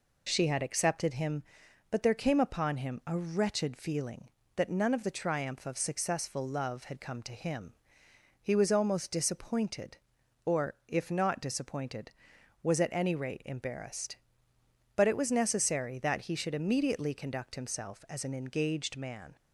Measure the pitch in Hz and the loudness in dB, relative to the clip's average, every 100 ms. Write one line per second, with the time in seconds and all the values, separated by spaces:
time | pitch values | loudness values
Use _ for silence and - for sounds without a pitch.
0 | _ _ - - 165 139 131 - 165 - | _ _ -4 2 2 2 0 2 2 2
1 | 165 127 156 151 - - - _ _ 220 | -2 0 -2 -2 -6 -20 -20 _ _ 2
2 | 226 220 262 285 247 - 151 143 131 127 | 2 4 4 4 4 2 0 0 -4 -6
3 | - 170 170 170 208 - 151 123 - 147 | -4 -4 -2 0 2 2 -2 -2 -4 -2
4 | 127 - - _ _ - 175 185 220 254 | -4 -10 -16 _ _ -2 0 2 2 2
5 | 208 - 180 151 135 131 139 131 - 147 | -2 -2 -2 0 -2 -4 -8 -4 -4 -2
6 | - 170 - 139 131 143 131 123 - 135 | -2 -2 -2 -4 -2 -2 -2 -4 -8 -10
7 | - 120 113 117 170 135 90 _ _ _ | -8 -8 -10 -8 -4 -4 -8 _ _ _
8 | - - _ _ - 208 202 208 208 190 | -20 -20 _ _ 2 4 6 6 4 0
9 | - 170 - 175 - 233 220 - - - | 0 -2 0 -2 -2 0 0 -4 -12 -14
10 | _ _ _ _ - 165 143 - _ 165 | _ _ _ _ 2 2 2 -4 _ -2
11 | - 175 190 - 143 - 139 143 131 110 | 0 2 2 0 -4 -4 -6 -6 -6 -8
12 | - _ - - - _ 160 160 175 175 | -10 _ -20 -20 -20 _ 2 4 4 2
13 | 180 160 131 - - 131 127 - - - | 2 0 -2 -6 -8 -6 -6 -6 -8 -8
14 | - - _ _ _ _ _ _ _ - | -10 -12 _ _ _ _ _ _ _ 4
15 | 208 220 262 240 226 202 - 147 123 131 | 4 4 2 4 4 2 2 0 -2 -2
16 | 147 143 - 160 165 151 170 254 277 - | 0 0 -2 -2 -2 -2 2 2 2 0
17 | 147 139 139 131 - - 127 - 104 101 | -2 -2 -4 -6 -6 -8 -6 -6 -6 -12
18 | - 151 135 131 127 151 156 156 - 135 | -12 -8 -4 -4 -2 0 0 0 -4 -6
19 | 135 113 85 - _ | -8 -8 -14 -18 _